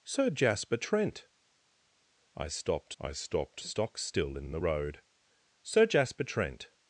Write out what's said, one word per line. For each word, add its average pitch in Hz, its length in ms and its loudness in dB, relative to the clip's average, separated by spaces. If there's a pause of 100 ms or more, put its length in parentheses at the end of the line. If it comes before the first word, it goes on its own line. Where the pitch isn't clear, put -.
Sir 269 260 2
Jasper 120 480 2
Trent! - 500 0 (1080)
I 71 120 -4
stopped - 520 -4
I 69 120 -6
stopped - 480 -4
stock - 380 -4
still 71 400 -2
in 69 100 -8
in 69 100 -8
the 80 80 -4
road. 76 420 0 (640)
Sir 220 240 4
Jasper 143 360 0
Trent! 82 480 -4 (200)